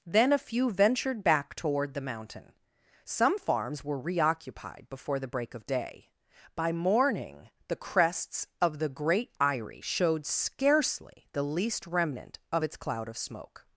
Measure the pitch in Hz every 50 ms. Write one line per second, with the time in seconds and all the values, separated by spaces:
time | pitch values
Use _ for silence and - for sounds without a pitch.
0 | _ 170 170 214 247 277 285 269 - - 226 240 262 247 196 180 196 220 254 -
1 | - 269 254 220 185 175 156 147 143 _ - - - 151 143 143 143 143 135 139
2 | 135 135 117 113 110 107 - 92 - - _ _ _ _ _ _ _ _ _ _
3 | _ - - - 226 269 370 415 - - 135 113 107 123 147 143 - 143 147 135
4 | 123 165 185 170 156 156 165 - - - - - - 95 - - - _ 135 127
5 | - - 139 135 135 123 - 127 120 - - 113 101 - 135 127 - - - -
6 | - _ _ _ _ _ _ - - - _ - 160 165 165 165 175 180 208 240
7 | 269 285 226 147 113 76 69 71 78 - _ _ _ - 170 - - - - 190
8 | 170 165 180 - - _ - - - _ _ _ 175 165 151 143 160 143 131 143
9 | 147 156 175 214 240 _ _ _ 143 143 139 123 110 73 55 - - - - -
10 | 180 165 160 156 147 - - - - - _ - 269 277 294 311 - - - -
11 | - - - - _ _ - 143 143 143 151 170 208 233 - - - 175 170 180
12 | 170 156 135 107 67 - - - _ _ - 165 160 151 - - - 151 123 113
13 | 110 110 113 - - - 120 104 - - _ - _ _ _